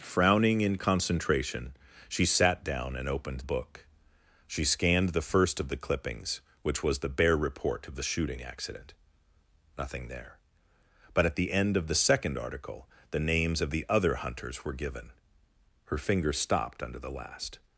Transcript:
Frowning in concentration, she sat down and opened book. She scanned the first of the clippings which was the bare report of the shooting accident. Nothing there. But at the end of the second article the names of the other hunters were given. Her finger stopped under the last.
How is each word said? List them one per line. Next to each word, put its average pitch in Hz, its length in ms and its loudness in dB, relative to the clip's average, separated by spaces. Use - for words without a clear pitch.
Frowning 107 600 4
in 101 160 2
concentration, 78 960 0
she - 160 0
sat 90 380 2
down 65 320 -4
and 65 120 -4
opened 67 340 -4
book. 65 460 -6
She - 160 -2
scanned 90 460 2
the 80 140 0
first - 360 2
of 73 100 -2
the 69 80 -4
clippings 65 640 -6
which - 220 -2
was 71 160 0
the 71 100 -4
bare 82 280 4
report 71 500 -2
of 64 80 -12
the 65 80 -6
shooting 69 400 -4
accident. - 500 -12
Nothing 67 320 -6
there. 60 300 -14
But 87 120 6
at 82 120 2
the 90 160 0
end 98 240 2
of 82 100 2
the 80 80 0
second 107 420 2
article 60 500 -8
the 78 80 0
names 80 420 2
of 76 100 0
the 80 180 -2
other 92 260 4
hunters 62 480 -8
were 73 100 -6
given. 64 380 -8
Her 78 120 -2
finger 78 360 2
stopped - 500 -2
under 62 160 -8
the 67 120 -8
last. - 480 -12